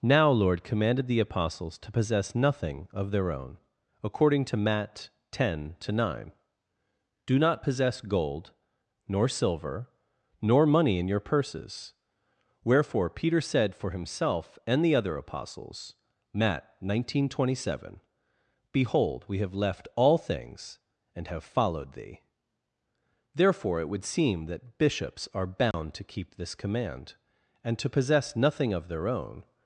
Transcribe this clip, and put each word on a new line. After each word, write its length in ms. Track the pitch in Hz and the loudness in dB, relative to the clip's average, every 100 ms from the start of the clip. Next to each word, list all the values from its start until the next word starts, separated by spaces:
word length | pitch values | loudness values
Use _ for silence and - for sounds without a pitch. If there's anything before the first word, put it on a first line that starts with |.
Now 300 | 117 147 156 | 4 6 6
Lord 320 | 120 95 87 | 6 4 2
commanded 420 | - 107 107 127 | -2 0 2 0
the 140 | 123 117 | 0 0
apostles 580 | 104 92 82 - 85 - | 0 0 -2 -4 -10 -10
to 140 | - | -4
possess 440 | 117 107 107 95 | -2 2 0 0
nothing 540 | 120 139 - 82 69 92 | 0 0 0 -6 -6 -10
of 180 | 101 98 | -6 -2
their 200 | 101 92 | 0 0
own, 260 | 69 65 82 _ _ _ _ | -4 -8 -16 _ _ _ _
according 440 | - - 151 143 131 | -10 2 4 4 0
to 120 | 110 | 0
Matt. 520 | 107 104 101 - - _ _ | 2 0 -4 -12 -20 _ _
Ten 440 | - 117 80 76 - | -2 0 0 -8 -8
to 140 | - | -4
nine, 400 | 107 107 60 53 _ _ _ _ _ _ _ _ _ - | -2 -2 -4 -12 _ _ _ _ _ _ _ _ _ 0
"Do 100 | 131 | 4
not 260 | 160 156 | 4 2
possess 380 | - 127 127 - | -2 0 0 0
gold, 540 | 104 95 76 73 - _ _ _ _ _ - | -2 0 0 -4 -10 _ _ _ _ _ -4
nor 180 | 98 123 | 0 0
silver, 600 | - 110 82 73 82 123 _ _ _ _ _ | 2 0 0 -4 -8 -10 _ _ _ _ _
nor 240 | 107 127 | 4 6
money 340 | 156 151 147 90 | 6 6 4 2
in 100 | 90 | 2
your 100 | 101 | -2
purses"; 760 | - 147 135 69 - - - _ _ _ _ _ _ _ | 0 0 0 -8 -12 -16 -18 _ _ _ _ _ _ _
wherefore 460 | 113 131 147 110 87 | 4 4 4 0 -2
Peter 320 | - 165 165 | 0 0 0
said 340 | - 139 104 | 2 0 0
for 160 | - 95 | -2 -6
himself 680 | 87 85 - 160 87 - - | -4 -8 -4 0 0 -4 -12
and 200 | - 131 | -2 2
the 100 | 165 | 4
other 220 | 139 98 73 | 4 2 -6
apostles 760 | - 71 - - - - - _ _ _ _ | -6 -10 -10 -14 -14 -14 -18 _ _ _ _
(Matt. 420 | 101 110 76 _ _ | 0 2 0 _ _
Nineteen 480 | 95 107 120 143 139 | -2 -2 0 -2 0
twenty 340 | - 131 131 | 0 -2 0
seven): 380 | - 69 - - _ _ _ _ _ _ _ | -4 -6 -8 -20 _ _ _ _ _ _ _
"Behold 540 | 135 123 160 92 64 - | 0 2 2 0 -2 -6
we 120 | 98 | -4
have 260 | 98 98 | -2 -2
left 240 | 101 90 - - | -2 -4 -8 2
all 200 | 135 160 | 4 4
things 640 | - 73 60 - - - _ _ _ | 0 -6 -6 -16 -18 -18 _ _ _
and 140 | - 85 | -12 -8
have 160 | 82 | -8
followed 480 | - - 107 80 67 | -2 0 0 -2 -8
Thee." 280 | - 52 - _ _ _ _ _ _ _ _ _ _ _ | -14 -16 -18 _ _ _ _ _ _ _ _ _ _ _
Therefore 460 | 139 190 - 104 85 | 2 2 2 -2 -2
it 80 | 78 | -2
would 160 | 98 | -4
seem 400 | - - 147 87 | -4 0 2 2
that 320 | 80 85 123 _ | -4 -10 -12 _
bishops 500 | 151 - 67 - - | 0 0 -8 -8 -8
are 240 | 98 92 92 | -4 -4 0
bound 360 | 120 87 78 | 0 0 -6
to 140 | - 101 | -10 -10
keep 260 | - 87 | -8 -10
this 200 | - 87 | -10 -10
command, 600 | - 101 113 104 65 - - _ _ _ _ | -6 -4 -2 -4 -8 -14 -20 _ _ _ _
and 120 | 120 117 | -6 -4
to 100 | 139 | 0
possess 460 | 143 131 151 - | 0 2 2 2
nothing 360 | 113 139 - 123 | 2 2 2 -2
of 160 | 90 87 | -2 -4
their 220 | 82 95 | -4 -4
own. 340 | 117 58 55 - _ | -4 -6 -14 -20 _